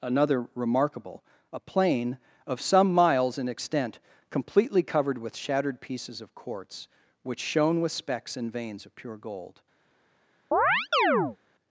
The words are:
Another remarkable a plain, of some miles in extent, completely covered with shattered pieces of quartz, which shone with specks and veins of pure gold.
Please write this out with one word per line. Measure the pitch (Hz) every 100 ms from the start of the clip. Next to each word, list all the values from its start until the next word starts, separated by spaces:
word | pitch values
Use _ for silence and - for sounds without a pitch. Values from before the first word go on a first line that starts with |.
Another | 127 131 147 131 120
remarkable | 123 120 123 143 123 95 85 _ _ _
a | 131
plain, | - 190 190 127 120 123 _ _ -
of | 127
some | - 190 196
miles | 180 170 135 127 131
in | 127
extent, | 117 - 147 120 - _ _ _
completely | - - 196 226 202
covered | - 156 139 127
with | 113
shattered | - - 139 143 127
pieces | - 127 - 107
of | 107
quartz, | - - 104 - - - _ _ _
which | 127 120
shone | - 156 151 170
with | 165
specks | - - 120 - 131
and | 117
veins | 117 117 101
of | -
pure | - 123 107
gold. | 110 98 90 _ _ _ _ _ _ _ _ _ _ - 554 906 1077 523 784 494 302 208 _ _ _